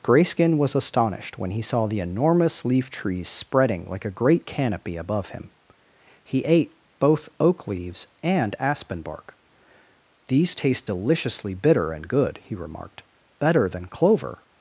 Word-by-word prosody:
Grayskin 165 Hz, -1 st, +5 dB
was 140 Hz, -2 st, +2 dB
astonished 115 Hz, -7 st, 0 dB
when 95 Hz, -, -5 dB
he 110 Hz, +4 st, -4 dB
saw 115 Hz, 0 st, 0 dB
the 110 Hz, 0 st, -3 dB
enormous 155 Hz, -, +1 dB
leaf 130 Hz, +1 st, +1 dB
trees 95 Hz, -9 st, -5 dB
spreading 125 Hz, -10 st, +1 dB
like 95 Hz, +3 st, -9 dB
a 105 Hz, -, -5 dB
great 125 Hz, -, +2 dB
canopy 105 Hz, -, -4 dB
above 90 Hz, +1 st, -5 dB
him. -, -, -14 dB, 0.7 s
He 130 Hz, -1 st, -2 dB
ate 160 Hz, 0 st, +3 dB, 0.2 s
both 150 Hz, +2 st, +3 dB
oak 170 Hz, -3 st, +2 dB
leaves 90 Hz, -2 st, -6 dB, 0.2 s
and 165 Hz, -, +1 dB
aspen 135 Hz, -, -3 dB
bark. -, -, -14 dB, 0.9 s
"These 160 Hz, +7 st, +3 dB
taste 130 Hz, -5 st, 0 dB
deliciously 105 Hz, -, -2 dB
bitter 95 Hz, -, +3 dB
and 80 Hz, 0 st, -10 dB
good!" -, -, 0 dB
he -, -, -9 dB
remarked. -, -, -13 dB, 0.4 s
"Better 95 Hz, -, +3 dB
than 90 Hz, 0 st, -10 dB
clover!" 185 Hz, -, +1 dB
120 Hz, 150 wpm, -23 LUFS, 95-155 Hz, 0.9 s, Grayskin